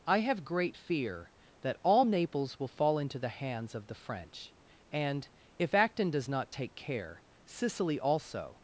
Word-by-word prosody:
I 190 - +6
have 220 -4 +1
great 175 0 -1
fear, 115 - -3 0.3
that - - -2
all 210 +9 +8
Naples 170 - +1
will 135 - -3
fall 150 +4 +3
into 140 -2 -3
the 125 0 -3
hands 115 -1 -6
of 110 -3 -9
the - - -10
French; - - -10 0.4
and, 140 -2 -1 0.3
if 175 +2 0
Acton 210 -3 +5
does 145 -3 -1
not 135 -2 -2
take - - -7
care, - - -6 0.2
Sicily 195 - -1
also. 150 +3 -1
150 Hz, 165 wpm, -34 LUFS, 135-180 Hz, 0.4 s, all